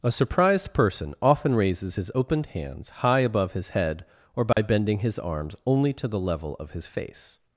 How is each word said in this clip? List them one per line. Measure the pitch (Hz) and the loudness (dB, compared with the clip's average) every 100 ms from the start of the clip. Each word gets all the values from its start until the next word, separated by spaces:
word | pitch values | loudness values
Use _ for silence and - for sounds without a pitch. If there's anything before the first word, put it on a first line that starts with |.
A | 123 | 0
surprised | - 127 - 185 196 - | 0 0 4 4 2 0
person | - 107 - 73 71 | 2 2 0 -10 0
often | 131 147 147 | 4 4 4
raises | 117 98 87 95 | 4 2 0 -4
his | 104 92 | -4 -4
opened | 131 127 156 151 | -2 0 -2 -2
hands | 92 69 62 - - | -6 -8 -10 -14 -2
high | 123 131 | 2 2
above | 123 107 92 | 2 0 0
his | 95 - | -4 -4
head, | 107 82 78 - _ _ - | -2 0 -2 -10 _ _ -4
or | |
by | 117 110 | 2 2
bending | 104 107 104 104 | 4 2 2 0
his | 113 - | -2 -2
arms | 87 78 76 98 - | -4 -4 -6 -6 0
only | 135 143 | 2 2
to | 135 120 | -2 -4
the | 104 | -2
level | 92 80 76 - | -2 -2 -4 -8
of | 78 | -10
his | 85 - | -10 -8
face. | - - - - - _ | -8 -8 -12 -16 -18 _